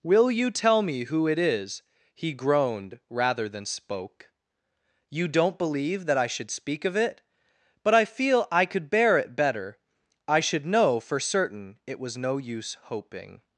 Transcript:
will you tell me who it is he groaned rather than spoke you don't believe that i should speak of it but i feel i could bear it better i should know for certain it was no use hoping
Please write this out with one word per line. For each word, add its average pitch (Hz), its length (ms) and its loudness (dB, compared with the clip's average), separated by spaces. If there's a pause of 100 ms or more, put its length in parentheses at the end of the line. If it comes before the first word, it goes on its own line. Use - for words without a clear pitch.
will 220 280 6
you 247 180 0
tell 220 320 4
me 143 240 -2
who 160 220 0
it 156 100 2
is 120 460 -2 (300)
he 165 200 -6
groaned 120 680 0 (100)
rather 120 380 0
than 101 180 -10
spoke - 640 -10 (800)
you 170 180 -4
don't 165 300 2
believe 165 480 -2
that 147 120 2
i 123 100 2
should 117 220 -8
speak - 360 -8
of 185 100 -2
it 220 260 -2 (640)
but 214 100 4
i 226 120 6
feel 262 460 0
i 175 140 4
could 175 240 -4
bear 214 280 4
it 127 180 -2
better 113 420 -2 (500)
i 151 120 4
should 160 260 -2
know 175 340 2
for 139 200 -4
certain 104 680 -4
it 135 140 -10
was 123 180 -10
no 131 200 -2
use 120 460 -10
hoping 98 580 -12 (160)